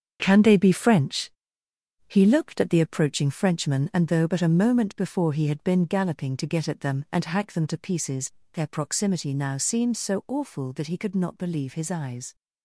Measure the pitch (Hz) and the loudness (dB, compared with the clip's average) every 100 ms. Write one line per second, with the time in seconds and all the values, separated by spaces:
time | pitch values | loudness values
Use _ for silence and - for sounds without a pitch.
0 | _ _ - 202 214 202 196 175 240 202 | _ _ 4 6 8 6 6 4 2 2
1 | 139 - - _ _ _ _ _ _ _ | 2 -6 -12 _ _ _ _ _ _ _
2 | _ 202 190 294 - - 196 170 160 - | _ 4 6 4 0 -4 2 2 2 0
3 | 151 - 143 - 190 165 - 135 143 180 | -2 0 -4 0 0 0 0 0 0 0
4 | 165 165 165 170 170 170 220 247 202 - | 2 2 0 0 2 4 4 2 -2 -4
5 | 180 - 165 147 147 147 - 180 170 196 | -4 0 0 0 -2 -2 0 0 0 0
6 | 190 156 135 131 156 165 156 - 143 135 | -2 -4 -6 -6 -4 -4 -4 -4 -4 -4
7 | 143 175 165 185 208 175 156 160 - 170 | -4 -4 -2 -4 -4 -4 -4 -6 -4 -4
8 | - 131 131 - _ - 151 - 143 - | -4 -6 -8 -14 _ -8 -6 -6 -6 -2
9 | 202 175 143 135 139 135 - 233 240 220 | 0 -2 -2 -4 -4 -4 -2 -2 -2 -2
10 | - 196 - 269 277 - 131 135 151 180 | -4 -4 -4 -6 -6 -8 -8 -6 -6 -6
11 | 214 190 175 - 180 160 135 160 160 175 | -2 -2 -2 -4 -6 -4 -6 -6 -6 -6
12 | 135 123 - _ _ _ | -6 -8 -14 _ _ _